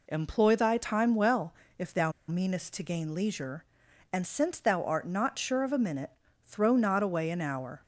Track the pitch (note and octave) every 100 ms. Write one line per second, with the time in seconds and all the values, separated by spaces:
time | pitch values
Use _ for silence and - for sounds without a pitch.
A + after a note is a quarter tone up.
0 | - D#3 D#3 - G#3+ A3+ A3+ A#3 - G#3+
1 | A#3 A3 G#3 B3 E3 - _ - F#3 -
2 | D#3+ - - F3 F#3+ F3+ - - D#3+ E3+
3 | D#3 D#3 G#3+ - C3 D3 _ _ _ _
4 | _ F#3 F3+ - D#4+ - A3+ F3+ - D#3
5 | F3 F#3+ A#3+ - - C4 C4+ C4+ G#3 C#3
6 | - _ _ _ _ - G#3+ B3+ G#3+ F#3+
7 | G3+ E3+ D#3+ F3 D3+ C3+ B2+ C#3